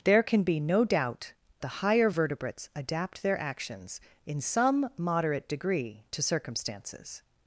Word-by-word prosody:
There 210 +4 +8
can 220 -2 +3
be 175 -4 +1
no 175 +9 +4
doubt 125 - -1 0.3
the - - -5
higher 220 +3 +4
vertebrates 155 - -2
adapt 160 +6 -5
their 195 -2 +1
actions 100 -10 -7 0.2
in 150 -1 -5
some 265 - +3
moderate 170 -4 0
degree 140 - -3
to - - -4
circumstances. 120 - -3
165 Hz, 135 wpm, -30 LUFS, 140-195 Hz, 0.3 s, There